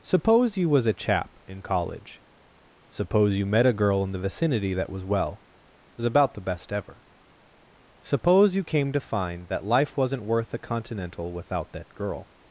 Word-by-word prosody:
Suppose 225 +3 +4
you 180 -2 +2
was 140 -6 +3
a 110 - +4
chap - - -2
in 95 0 -12
college. 90 -3 -4 0.7
Suppose 105 -2 +1
you 100 0 0
met 110 +5 +4
a - - +7
girl 100 -3 +2
in 95 0 -5
the 95 - -4
vicinity 100 - -1
that 95 +1 -2
was 95 -1 -8
well, 100 0 -2 0.5
was 120 - -5
about 135 +3 +4
the 105 - -11
best 90 +1 -6
ever. 105 -2 -7 1.0
Suppose 190 +2 +4
you 195 - +1
came 145 -4 0
to 145 - +2
find 90 -8 -5
that - - -4
life 125 +8 +2
wasn't 130 -3 -1
worth 115 +2 -1
a - - -3
continental 100 -8 -6
without 85 0 -6
that - - -12
girl. - - -7
110 Hz, 180 wpm, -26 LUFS, 95-140 Hz, 1.0 s, a